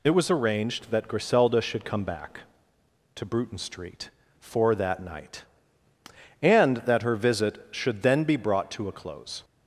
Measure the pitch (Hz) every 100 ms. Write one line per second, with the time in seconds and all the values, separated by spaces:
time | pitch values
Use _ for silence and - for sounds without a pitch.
0 | 151 180 160 165 113 107 113 - - 110
1 | - 110 - 123 120 117 - 110 - 107
2 | 92 80 73 - - _ _ _ _ _
3 | _ - 101 117 120 92 - - 87 -
4 | - _ _ _ - 117 113 104 95 92
5 | 90 78 - - - _ _ _ _ _
6 | - - - _ 165 220 151 123 113 117
7 | 113 110 120 107 107 - - - - 107
8 | 127 139 156 147 107 98 - - 101 -
9 | 90 69 - - _ _